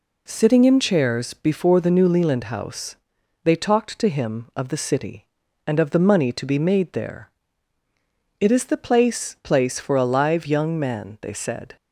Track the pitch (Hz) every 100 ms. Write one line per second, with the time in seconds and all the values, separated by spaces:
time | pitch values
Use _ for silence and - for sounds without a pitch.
0 | _ _ - - 220 254 262 262 - 175
1 | 127 117 120 - 156 147 175 180 175 180
2 | 185 175 165 127 101 107 95 - - -
3 | _ _ _ _ 165 165 - 214 - -
4 | 220 143 113 113 117 - 131 156 - 135
5 | 95 101 _ _ _ _ - 151 151 170
6 | 185 196 127 - 135 143 165 196 180 113
7 | 110 - - _ _ _ _ _ _ _
8 | _ _ _ _ 208 247 - 302 - 240
9 | 240 - - - - 147 127 - - 135
10 | 123 131 147 170 143 147 156 165 135 113
11 | 101 107 107 - - 117 - - _